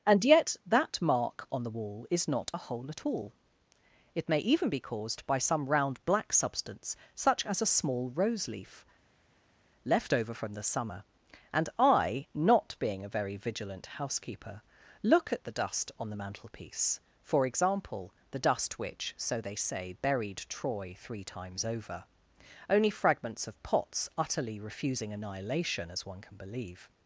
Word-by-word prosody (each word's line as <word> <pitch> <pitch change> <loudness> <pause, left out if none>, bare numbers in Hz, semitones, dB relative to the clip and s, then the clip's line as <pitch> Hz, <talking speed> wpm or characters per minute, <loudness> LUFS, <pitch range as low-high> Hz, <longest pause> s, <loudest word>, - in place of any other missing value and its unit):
And 210 +1 +8
yet 310 +3 +8
that 235 - +3
mark 125 -8 +1
on 135 -2 -2
the 115 - -4
wall 110 0 -8
is 175 0 +2
not - - -1
a - - -2
hole 125 -5 -8
at 155 - -10
all. 295 - -3 0.8
It 165 0 -4
may 155 -1 +4
even 315 - +3
be 140 - -1
caused 115 -1 -6
by 135 - +2
some 150 +2 +2
round 140 -3 +2
black 205 +5 +2
substance, - - +2 0.2
such 270 -2 +3
as 200 +1 -1
a 220 - +3
small 125 -7 +3
rose 195 - 0
leaf, 100 -4 -11 1.0
left - - +2
over 115 0 +2
from 110 -2 -7
the 105 - -8
summer, - - -2 0.5
and - - +1
I, 130 +6 +5
not 215 +10 +5
being 100 -1 -2
a 100 - -11
very 100 -2 -2
vigilant 100 -3 -7
housekeeper, - - -6 0.4
look - - +5
at - - -2
the - - -8
dust - - -2
on 115 -2 -5
the 105 - -7
mantelpiece, 100 -1 -3 0.2
for 140 -3 +3
example, 180 - -1 0.2
the - - -5
dust - - +1
which, - - -5
so - - -2
they 100 -2 -8
say, 90 -2 -3
buried 120 -9 0
Troy 95 -3 -5
three 110 -6 -10
times 90 +1 -6
over, 115 -1 -6 0.6
only 210 +2 +6
fragments - - +1
of - - -14
pots - - 0
utterly 140 -9 -2
refusing 110 +1 -4
annihilation, 105 - -3
as 90 +1 -5
one 95 0 -12
can 100 - -19
believe. 95 -2 -10
120 Hz, 160 wpm, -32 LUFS, 105-165 Hz, 1.0 s, And